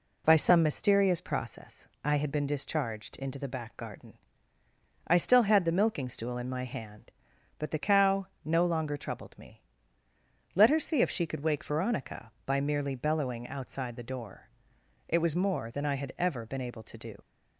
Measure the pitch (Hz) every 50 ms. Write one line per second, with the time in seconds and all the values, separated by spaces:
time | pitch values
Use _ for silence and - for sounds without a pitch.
0 | _ _ _ _ _ - 160 156 - - 180 170 160 151 - - - 208 196 202
1 | 196 190 180 - _ - 156 131 113 - - - - - - - - _ _ _
2 | - 147 147 143 143 143 139 147 143 139 147 135 - - - 156 131 117 110 107
3 | - - - - 147 139 123 131 139 131 127 127 117 - _ - 117 110 107 -
4 | - 113 - - _ _ _ _ _ _ _ _ _ _ _ _ _ _ _ _
5 | _ - 170 180 - - 247 247 220 196 220 202 170 165 165 180 214 226 - -
6 | 131 123 - - 113 123 120 123 123 127 127 127 127 117 123 123 113 104 104 110
7 | 113 - _ _ _ _ _ _ _ _ _ _ 156 - - 147 - - 202 196
8 | 196 196 196 196 190 _ _ _ _ 151 165 170 175 175 170 160 156 143 147 143
9 | - - 123 117 113 - - - 80 65 - _ _ _ _ _ _ _ _ _
10 | _ _ _ _ _ _ _ _ _ _ _ 170 208 240 294 320 - - - 277
11 | 175 - - - 170 160 - 147 143 160 151 143 - - 151 156 185 226 233 147
12 | - - 78 - - - _ _ _ - 139 139 143 147 147 147 139 139 135 123
13 | - 151 160 160 143 127 123 117 120 123 135 139 127 - - - 127 120 117 120
14 | 117 117 131 127 113 98 - - - _ _ _ _ _ _ _ _ _ _ _
15 | _ - - 170 160 165 143 175 190 202 175 135 117 117 - 143 143 147 139 127
16 | 143 127 - - 175 180 143 123 113 - 135 135 127 123 113 113 110 - - 107
17 | - 117 101 - _ _ _ _ _ _ _